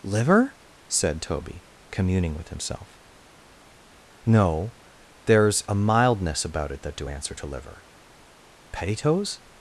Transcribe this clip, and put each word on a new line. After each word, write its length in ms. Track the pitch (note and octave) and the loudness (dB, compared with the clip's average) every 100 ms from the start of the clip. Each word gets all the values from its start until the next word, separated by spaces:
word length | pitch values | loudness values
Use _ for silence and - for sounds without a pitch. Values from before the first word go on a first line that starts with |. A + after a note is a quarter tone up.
'Liver?' 540 | G2+ G#2+ B2 G3+ C4+ - - - - | -2 0 4 4 4 -4 -20 -20 -6
said 340 | - F2 D#2 | -2 0 -2
Toby, 420 | - D2+ - - - - - | -4 -6 -6 -14 -18 -20 -10
communing 440 | - F#2 F#2 E2+ | -2 0 0 -2
with 140 | D2+ - | -6 -10
himself. 500 | D2 - - - - - - - - - - - - - - - - | -12 -10 -12 -14 -20 -20 -20 -20 -20 -20 -20 -20 -20 -20 -20 -20 -6
'No. 480 | A2+ A2+ F#2 D#2 G#2+ - - - - - | 4 6 6 2 -4 -10 -20 -20 -20 -8
There's 380 | - A2 G#2+ G2+ - | 4 6 6 2 -2
a 60 | |
mildness 720 | G2+ G#2+ A2+ B2 G#2+ F2 D2 | 0 2 4 4 2 -2 -4
about 280 | E2+ D#2 C#2+ | -6 -6 -6
it 100 | C#2 | -8
that 140 | D2 - | -12 -10
do 140 | C#2+ | -10
answer 260 | C#2+ - | -10 -12
to 140 | - D2 | -12 -10
liver. 360 | C2+ - - - - - - - - - - - | -12 -14 -20 -20 -20 -20 -20 -20 -20 -20 -20 -16
Pettitoes? 680 | - F#2 G#2+ D3 F3 G3+ - - - | -8 -6 -2 0 -2 -4 -10 -18 -20